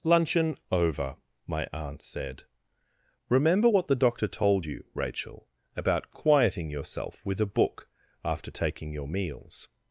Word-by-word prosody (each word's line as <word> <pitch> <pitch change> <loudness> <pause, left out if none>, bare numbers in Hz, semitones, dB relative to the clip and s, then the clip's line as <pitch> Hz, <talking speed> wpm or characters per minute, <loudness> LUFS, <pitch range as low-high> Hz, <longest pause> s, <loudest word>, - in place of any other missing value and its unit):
Luncheon 165 -1 +4
over, 80 -6 +1 0.3
my 80 -2 -3
aunt 75 -2 -7
said: 65 -1 -7 0.8
"Remember 165 - +5
what 195 -7 +4
the 140 - +4
doctor 120 -4 +2
told 100 -5 +2
you, 75 -2 -7
Rachel, - - -5 0.3
about - - 0
quieting 115 - +3
yourself 75 -1 -6
with 95 +2 -2
a 105 - +3
book 100 - 0 0.3
after - - -3
taking 75 0 -3
your 75 -1 -6
meals." 85 -6 -5
95 Hz, 135 wpm, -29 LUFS, -, 0.8 s, Remember